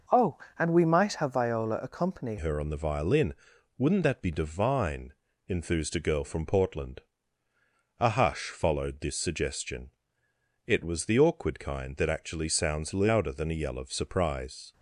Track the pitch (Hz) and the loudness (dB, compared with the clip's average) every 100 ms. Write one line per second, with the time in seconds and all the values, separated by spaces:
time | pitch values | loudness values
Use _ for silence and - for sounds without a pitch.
0 | _ 240 202 - - - 170 170 165 170 | _ 4 4 0 -20 -2 4 6 6 6
1 | 208 - 147 131 120 113 110 110 - - | 4 0 -2 0 2 0 0 -2 -4 -2
2 | 180 - 123 107 80 76 76 73 76 73 | -4 -2 -8 -4 -2 -2 -2 -2 -2 -2
3 | 78 151 101 - - _ _ - 131 202 | 2 2 0 -4 -20 _ _ -2 2 4
4 | 147 127 92 80 78 82 117 139 87 67 | 2 0 -4 -2 -4 0 0 2 0 -4
5 | 65 _ _ _ - 90 - 85 73 85 | -10 _ _ _ -6 -6 0 -2 0 -2
6 | 78 73 71 85 78 98 92 78 65 67 | 0 -2 -2 -6 0 2 2 -2 -10 -12
7 | _ _ _ _ _ _ _ _ _ _ | _ _ _ _ _ _ _ _ _ _
8 | 120 120 98 - - - 85 73 69 69 | 0 4 2 2 -12 -2 0 0 -4 -4
9 | 76 - - 80 71 - - 64 67 _ | -6 -4 -6 -2 -4 -4 -8 -10 -12 _
10 | _ _ _ _ _ _ - 98 82 85 | _ _ _ _ _ _ -2 0 0 -4
11 | - 117 160 - 80 67 - 69 65 71 | 2 6 6 4 -4 -4 -8 -6 -8 -2
12 | 80 78 - 82 80 - 82 76 78 95 | 0 0 -6 -6 -2 0 0 -2 -4 0
13 | 104 113 76 69 78 80 71 64 67 - | 2 2 0 -4 -4 -2 -4 -6 -8 -8
14 | - 92 82 67 65 - - _ | -2 0 0 -2 -8 -12 -20 _